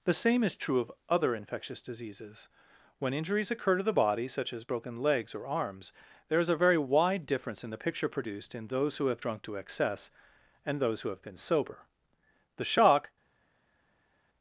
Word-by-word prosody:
The 175 - +4
same 235 +7 +4
is 195 - +1
true 130 -4 0
of 120 - -4 0.2
other 165 -8 +3
infectious 105 -2 -7
diseases. 110 -2 -10 0.5
When 130 -2 -2
injuries 200 +9 0
occur 195 -5 +2
to 190 - -1
the 220 +1 +1
body, 115 - +2
such 130 - -3
as 115 -2 -8
broken 120 0 -6
legs 140 -7 +1
or - - -8
arms, 95 -1 -3 0.4
there 160 +2 +4
is 175 0 +1
a 170 - +4
very 180 0 +6
wide 155 +5 +3
difference 125 -5 -3
in 115 - -9
the 110 - -8
picture 165 -2 -2
produced 110 -5 -6
in 110 -2 -9
those 135 +3 0
who 140 - +1
have 120 -2 -1
drunk 110 -3 -5
to 105 -2 -8
excess, 95 - -1 0.6
and 140 0 -2
those 110 -4 0
who - - -3
have - - -10
been - - -14
sober. - - 0 0.7
The - - -4
shock - - +6
130 Hz, 185 wpm, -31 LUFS, 115-170 Hz, 0.7 s, very